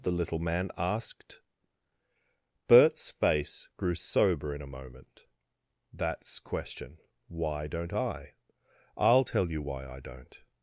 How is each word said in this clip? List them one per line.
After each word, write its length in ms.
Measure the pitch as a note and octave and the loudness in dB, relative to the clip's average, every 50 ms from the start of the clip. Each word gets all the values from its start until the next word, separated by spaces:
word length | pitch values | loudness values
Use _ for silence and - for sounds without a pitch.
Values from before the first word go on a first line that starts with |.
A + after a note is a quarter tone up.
| - | 0
the 80 | F#2 | 0
little 280 | F2+ E2+ E2+ - E2 D#2+ | 0 0 0 0 -2 -2
man 320 | E2+ E2+ E2 F2 F#2+ - - | 0 0 0 0 -2 -4 -4
asked. 640 | - F2 F2+ G2+ A2 - - - _ - - - - _ _ _ _ _ _ _ _ _ _ _ _ _ _ _ _ _ _ _ _ _ _ _ _ _ | -2 -2 0 0 -2 -4 -6 -10 _ -18 -20 -20 -20 _ _ _ _ _ _ _ _ _ _ _ _ _ _ _ _ _ _ _ _ _ _ _ _ _
Bert's 440 | - A#2+ B2 C#3+ E3 - - - - | 8 10 10 10 8 2 -4 -12 -12
face 580 | - _ G#2+ F2+ D#2+ D2+ D2+ - - - - - _ | -4 _ 2 2 2 2 0 -4 -8 -12 -14 -16 _
grew 180 | - G2 F2 E2+ | -4 -2 -2 -2
sober 600 | - - - - C3 G#2+ G2 F2 D2 D#2 D2+ C#2+ | -2 -4 0 2 2 4 4 2 0 -2 -6 -6
in 60 | C#2+ | -6
a 60 | C#2+ | -8
moment. 580 | C2+ C2+ C2 C2+ C2 B1 B1+ - _ _ - _ _ _ _ _ _ _ _ _ _ _ _ _ _ - | -10 -10 -10 -10 -12 -14 -16 -18 _ _ -20 _ _ _ _ _ _ _ _ _ _ _ _ _ _ -6
"That's 460 | F2 F#2 E2 D#2+ - - - - - | -2 -2 -2 -2 -4 -6 -6 -6 -6
question: 580 | _ - - E2 - - - - - B1 D#2 - _ _ _ _ _ | _ -4 -4 -4 -4 -6 -10 -10 -10 -12 -12 -20 _ _ _ _ _
why 400 | _ E2+ E2 D#2+ D#2 D2+ D2+ D#2 | _ -4 -2 -2 -2 -2 -2 -4
don't 260 | D#2 D#2+ E2 E2+ F2 F#2+ | -4 -4 -4 -4 -4 -4
I? 400 | G#2+ B2+ A#2 D#2 D2 C#2+ - _ _ _ _ _ _ _ _ _ _ _ _ _ | -2 -2 -4 -4 -6 -10 -16 _ _ _ _ _ _ _ _ _ _ _ _ _
I'll 280 | - - A2+ B2 C3 C3 | 0 4 6 6 4 4
tell 280 | - - A2 F#2 E2+ | 2 0 0 0 2
you 100 | D#2+ D2+ | -2 -2
why 260 | D2 C#2 C2+ C2 C2+ | -2 -2 -4 -6 -6
I 120 | C2 C2 C2+ | -8 -10 -10
don't. 400 | C2 C2 B1+ B1+ C2 _ - - - _ _ _ | -10 -12 -12 -12 -16 _ -20 -20 -20 _ _ _